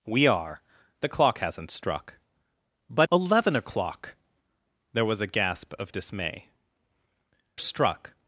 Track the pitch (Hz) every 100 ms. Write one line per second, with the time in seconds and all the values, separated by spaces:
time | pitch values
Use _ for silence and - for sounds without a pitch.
0 | - 120 143 92 80 78 _ _ _ _
1 | 151 - 139 - 87 80 82 - - 76
2 | - - _ _ _ _ _ _ _ 123
3 | 160 180 180 220 220 135 - 110 87 -
4 | - _ _ _ _ _ _ _ _ 113
5 | 110 104 101 107 92 90 - - 101 98
6 | - 101 85 - - _ _ _ _ _
7 | _ _ _ _ _ - - - 123 82
8 | - _